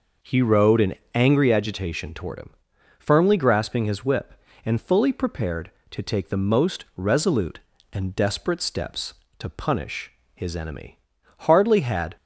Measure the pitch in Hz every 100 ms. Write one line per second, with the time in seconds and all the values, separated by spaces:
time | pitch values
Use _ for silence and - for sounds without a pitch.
0 | _ _ - 127 120 104 107 113 98 -
1 | _ 123 127 143 135 107 104 98 92 82
2 | 78 80 - - - _ _ _ _ _
3 | - 151 185 208 127 107 110 120 107 101
4 | 127 131 - - _ - 113 117 - 185
5 | 269 254 240 - 95 82 - _ _ -
6 | - 104 - 98 98 113 175 - - -
7 | 95 135 196 131 82 - _ _ _ 101
8 | 95 92 101 - - 170 - - - -
9 | - - _ _ - - - 117 62 -
10 | - _ _ _ 92 82 80 71 - _
11 | _ _ _ _ - 165 208 214 123 92
12 | 82 -